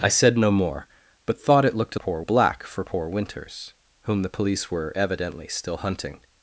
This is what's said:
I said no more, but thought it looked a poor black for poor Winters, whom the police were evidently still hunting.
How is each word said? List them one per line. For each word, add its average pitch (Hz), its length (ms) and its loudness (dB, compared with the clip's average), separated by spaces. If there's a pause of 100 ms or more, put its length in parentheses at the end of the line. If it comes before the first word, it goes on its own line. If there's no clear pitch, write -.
I 101 80 2
said 120 280 4
no 110 140 4
more, 87 360 0 (380)
but - 140 -4
thought 143 260 6
it 123 100 0
looked 110 200 -4
a 104 40 -2
poor 85 280 -4
black 110 420 2
for - 200 -8
poor 85 280 -4
Winters, - 680 -8 (280)
whom 101 200 0
the 92 60 -2
police 98 420 0
were 80 240 -2
evidently 87 540 -2
still - 300 -6
hunting. 92 420 -6 (220)